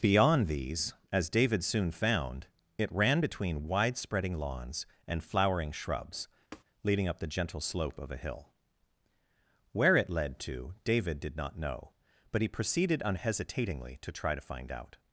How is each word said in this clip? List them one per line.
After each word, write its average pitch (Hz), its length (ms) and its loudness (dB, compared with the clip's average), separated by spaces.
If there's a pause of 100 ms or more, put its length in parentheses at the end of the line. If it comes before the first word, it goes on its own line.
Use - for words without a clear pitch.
Beyond 110 460 6
these, 73 480 -4 (160)
as 87 180 2
David 110 340 4
soon 95 280 0
found, 71 560 -2 (280)
it - 160 0
ran 110 300 4
between 82 480 -2
wide 107 300 2
spreading 90 400 -2
lawns 65 480 -6 (200)
and 82 160 -2
flowering 92 520 2
shrubs, - 560 -6 (540)
leading 101 240 2
up 85 120 -2
the 82 80 -4
gentle 82 340 -4
slope 82 360 -2
of 69 140 -10
a 65 60 -6
hill. 73 320 -8 (1200)
Where 156 240 6
it 123 140 4
led 76 300 0
to, 69 340 -8 (100)
David 90 380 0
did 78 160 -6
not 73 200 -6
know, 71 360 -6 (400)
but 110 80 2
he 107 80 0
proceeded 165 560 0
unhesitatingly 92 960 -2
to - 100 -10
try 78 240 -2
to 71 60 -8
find 64 320 -8
out. 60 240 -12 (160)